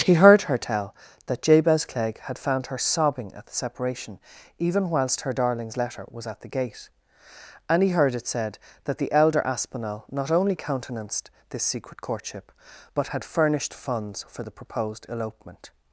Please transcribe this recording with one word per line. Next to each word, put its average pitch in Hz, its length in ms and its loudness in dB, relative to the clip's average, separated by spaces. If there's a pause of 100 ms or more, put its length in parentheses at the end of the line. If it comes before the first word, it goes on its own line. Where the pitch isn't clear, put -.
He 180 100 8
heard 196 280 10
her 135 140 0
tell 104 380 -4 (320)
that - 160 -2
Jabez 156 420 6
Clegg 113 360 -4
had - 180 -8
found 131 280 -2
her 131 100 -8
sobbing 139 580 -2
at - 100 -16
the - 80 -20
separation, 127 680 -8 (380)
even 175 320 0
whilst 139 320 0
her 135 120 -2
darling's 117 440 -2
letter 120 320 -4
was 117 160 -12
at 110 160 -10
the 120 60 -14
gate. 127 420 -6 (800)
And 175 140 4
he 196 60 4
heard 151 260 4
it 120 120 -6
said 110 300 -4 (280)
that 139 120 -4
the - 140 -2
elder 156 340 4
Aspinall 113 680 -6
not 139 200 -4
only 190 240 2
countenanced 120 720 -6 (200)
this 117 140 -6
secret - 380 -6
courtship, - 500 -8 (440)
but 139 140 0
had - 160 -6
furnished 151 500 0
funds 107 540 -6
for - 140 -10
the 107 100 -10
proposed 110 560 -6
elopement. 110 640 -8 (220)